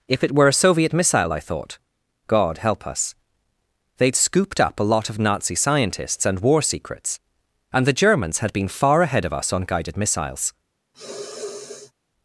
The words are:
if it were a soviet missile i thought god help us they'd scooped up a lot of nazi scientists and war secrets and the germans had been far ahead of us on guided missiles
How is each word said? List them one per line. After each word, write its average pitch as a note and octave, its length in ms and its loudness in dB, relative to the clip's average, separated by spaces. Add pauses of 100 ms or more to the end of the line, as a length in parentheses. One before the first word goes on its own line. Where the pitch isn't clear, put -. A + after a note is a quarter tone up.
if - 160 0
it F3 100 -2
were C#3+ 140 6
a C3+ 60 6
soviet E3 400 4
missile A#2 400 2
i D2+ 80 -2
thought - 380 -8 (500)
god F#2 300 2
help - 280 -2
us - 280 -6 (840)
they'd B2+ 180 2
scooped - 440 0
up F2+ 200 0
a G#2+ 40 2
lot A2 260 0
of A2 100 -6
nazi G2+ 340 0
scientists A2 720 -2
and F#2+ 140 0
war C#3+ 220 4
secrets - 580 -6 (520)
and B2+ 140 2
the C#3 60 4
germans C3+ 460 2
had G#2+ 140 -2
been G2 160 -2
far C#3+ 340 2
ahead B2+ 240 0
of D2 80 -4
us - 180 -4
on F#2 100 -2
guided E2+ 340 -4
missiles E2 580 -4 (1700)